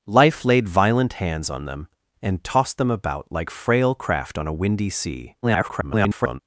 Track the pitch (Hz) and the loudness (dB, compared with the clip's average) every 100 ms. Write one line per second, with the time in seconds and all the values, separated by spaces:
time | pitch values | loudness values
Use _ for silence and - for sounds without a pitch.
0 | - 113 151 - 123 123 107 90 104 120 | 4 6 6 4 2 2 4 4 4 4
1 | 123 - 90 80 76 67 71 69 82 _ | 0 -2 -4 -4 -6 -8 -8 -10 -12 _
2 | _ _ 101 92 - 131 131 - 127 110 | _ _ -4 -4 0 0 0 0 0 0
3 | 78 71 - 82 82 - - 120 127 131 | -4 -6 -6 -6 -6 -6 0 2 2 0
4 | - 78 65 80 78 78 98 104 101 - | -2 -2 -2 -6 -6 -2 0 0 -2 -4
5 | 87 64 60 _ 120 107 - - 73 107 | -6 -8 -12 _ 0 0 -2 -4 -2 2
6 | 101 - 127 67 | 2 0 -4 -4